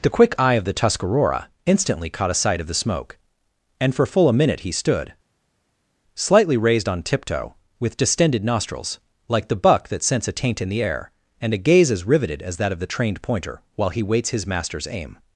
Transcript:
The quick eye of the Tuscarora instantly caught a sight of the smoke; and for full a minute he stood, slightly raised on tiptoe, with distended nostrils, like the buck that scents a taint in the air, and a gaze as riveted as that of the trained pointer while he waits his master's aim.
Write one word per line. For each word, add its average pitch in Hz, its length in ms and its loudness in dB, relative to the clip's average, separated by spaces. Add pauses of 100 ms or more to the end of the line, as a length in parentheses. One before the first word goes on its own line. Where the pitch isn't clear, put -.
The - 140 0
quick 233 220 6
eye 131 160 4
of 101 100 -2
the 98 80 -2
Tuscarora 101 720 0 (200)
instantly 85 420 0
caught 92 220 -2
a 90 100 -2
sight 95 180 0
of 82 60 -8
the 82 80 -8
smoke; 82 460 -4 (600)
and 131 140 0
for 135 140 2
full 175 220 4
a 113 40 4
minute 120 280 2
he 87 100 -6
stood, 85 420 -2 (1000)
slightly 185 460 4
raised 113 280 2
on 90 140 -2
tiptoe, 73 540 -4 (240)
with 117 180 -4
distended 123 480 2
nostrils, 110 540 -4 (300)
like 113 180 0
the 101 160 -2
buck - 280 4
that - 120 -4
scents - 260 -2
a 101 40 -4
taint - 280 -4
in 92 100 -4
the 110 120 -2
air, 73 300 -4 (280)
and 110 140 -2
a 104 40 -2
gaze 151 340 6
as 90 120 -2
riveted 98 380 0
as 90 160 -8
that 101 140 0
of 85 80 -6
the 90 100 -6
trained 110 320 -2
pointer 85 400 -6 (140)
while 98 140 0
he 113 120 -4
waits 110 280 -2
his 101 180 -4
master's 85 400 -6
aim. 73 320 -10 (160)